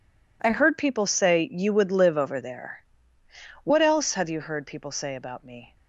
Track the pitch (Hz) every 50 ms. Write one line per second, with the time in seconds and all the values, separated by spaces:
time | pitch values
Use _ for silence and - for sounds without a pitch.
0 | _ _ _ _ _ _ _ _ - 226 220 208 277 320 302 - - 285 254 226
1 | 208 185 - - 202 180 175 170 165 - - 175 185 214 202 214 208 180 190 190
2 | 185 175 156 151 139 123 131 131 120 127 127 123 - - - - _ _ _ _
3 | _ _ _ _ _ _ _ - - - - - _ 160 285 311 311 311 311 311
4 | 269 - - 196 180 160 160 156 143 - 156 147 139 - - 147 - 143 139 -
5 | 151 143 135 127 127 127 123 120 - 127 123 120 117 _ _ _ _